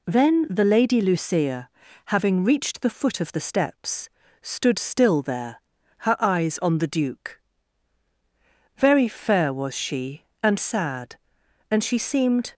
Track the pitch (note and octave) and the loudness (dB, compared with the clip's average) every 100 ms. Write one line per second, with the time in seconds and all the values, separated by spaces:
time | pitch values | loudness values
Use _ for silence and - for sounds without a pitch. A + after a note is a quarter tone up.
0 | - A3+ D4 E4 D#4+ F#3 G3+ G#3+ B3 B3 | 0 2 4 4 0 2 4 4 4 2
1 | F#3+ F3+ - E3+ C#3+ B2+ C3 _ _ - | 2 0 0 0 0 -4 -12 _ _ -20
2 | - G3+ G3+ F#3 F#3+ C#4+ - - A#3+ - | -4 0 2 2 2 0 -2 -4 -4 -2
3 | C4 - E3+ D#3 - G3 D#3 _ - - | -4 -2 -6 -6 -4 -2 -2 _ -12 -12
4 | - _ _ _ - - B3+ G#3+ - - | -14 _ _ _ -14 0 0 0 -4 2
5 | B3 D#3 C3+ B2 A#2+ A2+ _ _ _ _ | 2 2 0 -6 -8 -12 _ _ _ _
6 | - A3+ G#3+ F3 E3 - F3+ D#3+ D#3 E3 | -2 0 2 2 -2 -2 0 0 0 -2
7 | C#3 - - - _ _ _ _ _ _ | -4 -6 -16 -20 _ _ _ _ _ _
8 | _ _ _ _ _ _ _ _ C4+ C#4+ | _ _ _ _ _ _ _ _ 4 4
9 | A#3 - - G3 D3+ C3+ C#3 - - C3 | 2 -2 0 2 2 -2 -6 -6 -6 -6
10 | C3 D3 _ _ G#3+ G3+ - A3 D#3+ C3 | -6 -10 _ _ 0 0 -2 -4 -4 -6
11 | A#2+ - _ _ _ _ _ G#3+ - A#3+ | -12 -20 _ _ _ _ _ -2 0 -4
12 | - C#4 B3+ B3 A#3 | -2 0 2 0 -2